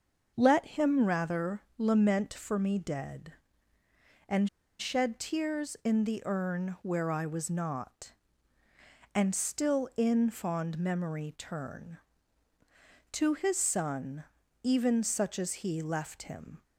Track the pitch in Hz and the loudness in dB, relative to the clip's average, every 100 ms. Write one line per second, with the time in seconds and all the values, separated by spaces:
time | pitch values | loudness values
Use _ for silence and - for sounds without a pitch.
0 | _ _ _ - 254 302 - - 294 285 | _ _ _ 4 6 6 2 0 2 4
1 | 202 170 165 170 170 202 _ - 220 220 | 4 2 0 -2 -2 -6 _ -2 4 6
2 | 208 196 208 - - 208 196 202 165 139 | 6 4 0 -10 -4 -2 0 -2 -2 -4
3 | 143 139 147 - _ _ _ _ _ _ | -6 -10 -16 -20 _ _ _ _ _ _
4 | _ _ - 196 202 _ _ - - 254 | _ _ -2 0 0 _ _ -10 -2 0
5 | 254 220 - 311 311 302 294 - 226 220 | 0 -2 -4 -2 -2 -2 -6 -2 2 2
6 | 214 220 - 190 185 180 185 180 185 175 | 2 -2 -2 -2 0 -2 -4 -6 -2 0
7 | 165 156 160 160 156 170 165 131 123 _ | 0 0 -2 -4 -2 -2 -2 -4 -8 _
8 | - _ _ _ _ _ _ _ - - | -20 _ _ _ _ _ _ _ -20 -20
9 | - 202 196 190 - - 294 277 262 - | -4 0 0 0 -4 -2 2 2 0 0
10 | 233 233 233 - 185 170 165 160 180 180 | 2 4 2 0 -4 -2 -4 -2 -2 0
11 | 170 156 151 - - 160 131 - 170 165 | -2 -6 -8 -12 -10 -8 -8 -12 -16 -18
12 | _ _ _ _ _ _ _ _ - - | _ _ _ _ _ _ _ _ -20 -20
13 | _ - 302 294 392 370 - 190 156 135 | _ 0 0 2 0 0 0 0 -2 -4
14 | 135 143 - _ _ _ 254 254 247 233 | -6 -10 -14 _ _ _ 0 2 4 2
15 | 214 - 196 - 180 - 196 160 156 156 | 0 0 -2 -2 -6 -4 -4 -4 -2 -4
16 | 156 - - - - 160 _ | -6 -14 -12 -12 -12 -18 _